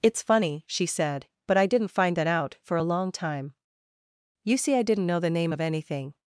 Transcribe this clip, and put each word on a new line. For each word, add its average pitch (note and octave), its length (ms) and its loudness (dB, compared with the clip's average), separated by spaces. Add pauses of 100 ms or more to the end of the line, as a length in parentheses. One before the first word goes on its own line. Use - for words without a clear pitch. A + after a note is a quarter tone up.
It's A3+ 180 2
funny," F3 460 0
she - 180 -2
said," D3 420 -4 (200)
but F#3+ 100 4
I F#3+ 100 4
didn't A3 220 2
find F3+ 260 2
that D#3+ 120 0
out E3 360 -2
for E3+ 140 -2
a E3 60 2
long F3+ 300 -2
time. D3 420 -8 (920)
You A#3 120 2
see C#4 180 0
I B3 80 2
didn't G3+ 240 2
know F3 140 0
the E3+ 100 0
name E3+ 220 0
of D#3 100 -4
anything." D3+ 540 -4 (180)